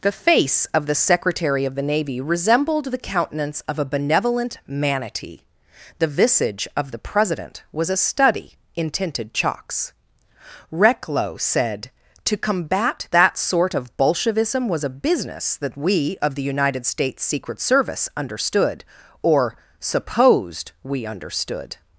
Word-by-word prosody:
The 200 0 -1
face 335 - +5
of 155 -2 +1
the 150 - +1
Secretary 165 -3 +2
of 135 -1 -3
the 140 - -3
Navy 145 -3 -2
resembled 230 - +2
the 255 -1 -5
countenance 155 -5 -2
of 150 - -4
a 145 - 0
benevolent 165 - 0
manatee. 140 -1 -4 0.6
The 160 - +3
visage 145 - +2
of 145 -2 -2
the 115 - -9
President 205 - -2
was 165 +1 -2
a 190 - 0
study 270 +7 +3 0.2
in 165 -2 -2
tinted 145 - -4
chalks. - - -2 0.8
Recklow 215 +10 +2
said: - - -1 0.3
"To 210 - +2
combat 200 - -1
that 175 +1 +6
sort 180 +1 +1
of 125 -2 -5
Bolshevism 225 - +1
was 165 -6 -2
a 135 -2 -4
business 340 - -1
that 140 -2 -6
we 170 +2 0
of 150 -1 0
the 140 0 -4
United 140 -3 0
States 130 +2 -1
Secret 145 - -3
Service 275 - +2
understood, - - -1 0.4
or - - +3 0.3
supposed 95 - +2
we 135 -3 -5
understood. 95 -8 -6
155 Hz, 135 wpm, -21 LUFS, 140-210 Hz, 0.8 s, that